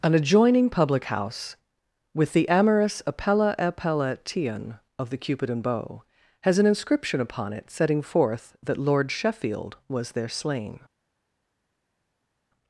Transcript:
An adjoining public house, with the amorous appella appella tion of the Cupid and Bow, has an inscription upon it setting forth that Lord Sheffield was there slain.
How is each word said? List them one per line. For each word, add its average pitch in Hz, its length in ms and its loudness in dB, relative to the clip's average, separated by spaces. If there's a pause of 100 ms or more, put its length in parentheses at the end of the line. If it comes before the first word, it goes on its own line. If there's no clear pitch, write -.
An 165 120 4
adjoining 233 560 6
public 139 340 2
house, 104 520 -6 (580)
with 156 180 0
the 165 160 2
amorous 208 560 4
appella 208 520 0
appella 156 600 -2 (100)
tion 110 520 -6 (180)
of 123 140 -6
the 135 60 -6
Cupid 135 300 -4
and 120 140 -4
Bow, 117 400 -4 (400)
has 185 160 2
an 208 80 6
inscription 208 560 0
upon 107 320 -6
it - 160 -12
setting 151 320 0
forth 123 640 -2
that - 160 -4
Lord 139 320 0
Sheffield 107 680 -4 (100)
was 120 260 -6
there 117 160 -4
slain. 110 500 -6 (1900)